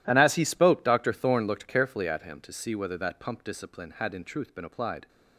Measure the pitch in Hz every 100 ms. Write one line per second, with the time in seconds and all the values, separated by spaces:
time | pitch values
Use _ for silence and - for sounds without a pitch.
0 | - 127 147 170 156 - 180 160 - 120
1 | 127 107 131 123 104 101 - 127 131 110
2 | 87 78 85 73 - - 117 107 95 90
3 | 90 - - 113 - 98 95 - 85 -
4 | 107 92 85 151 120 - 85 - 113 76
5 | - _ _